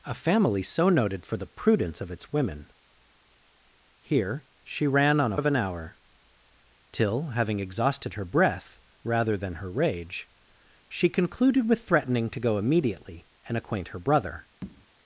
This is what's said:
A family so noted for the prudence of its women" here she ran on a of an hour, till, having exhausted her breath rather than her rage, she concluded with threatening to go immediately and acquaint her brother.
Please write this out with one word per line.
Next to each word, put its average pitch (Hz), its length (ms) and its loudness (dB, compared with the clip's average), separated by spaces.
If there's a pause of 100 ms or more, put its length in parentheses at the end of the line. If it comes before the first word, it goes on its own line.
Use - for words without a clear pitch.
A 127 120 -6
family 156 480 2
so 175 260 2
noted 104 380 2
for 113 100 -4
the 95 80 -6
prudence 123 560 0
of 90 80 -8
its - 240 -10
women" 87 380 -2 (1300)
here 120 460 -2 (180)
she - 240 -4
ran 143 320 4
on 123 120 2
a 98 60 0
of 143 100 -2
an 143 100 2
hour, 92 420 -4 (920)
till, 120 380 0
having 110 300 -2
exhausted 101 560 -2
her 101 100 -6
breath 104 540 0 (260)
rather 113 320 2
than 90 200 -6
her 90 140 -8
rage, 92 560 -4 (640)
she - 220 0
concluded 240 580 2
with 226 180 2
threatening 123 440 2
to 117 100 -8
go 110 160 2
immediately 107 680 0 (200)
and 117 80 -4
acquaint 110 340 -4
her 95 100 -10
brother. 90 480 -2 (600)